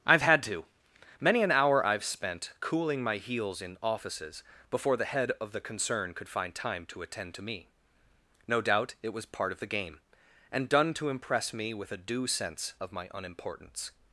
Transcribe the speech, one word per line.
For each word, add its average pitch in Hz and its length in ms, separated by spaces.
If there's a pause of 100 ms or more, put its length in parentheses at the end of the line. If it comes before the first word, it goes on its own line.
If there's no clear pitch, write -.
"I've 156 160
had 156 220
to. 98 220 (540)
Many 220 240
an 185 80
hour 139 340
I've 104 180
spent - 560
cooling 156 440
my 110 140
heels 101 440
in 90 220
offices 101 600 (280)
before 131 260
the 110 80
head 127 340
of 107 120
the 107 100
concern 104 520
could - 140
find 90 280
time 87 320
to - 160
attend 90 320
to - 60
me. 101 280 (800)
No 117 140
doubt 110 420
it 110 60
was 107 160
part - 260
of 92 80
the 113 80
game, 95 340 (500)
and 131 160
done 151 280
to 151 140
impress 127 440
me 113 200
with 101 180
a 104 60
due 117 280
sense 90 540
of 95 140
my 90 200
unimportance." 90 760 (220)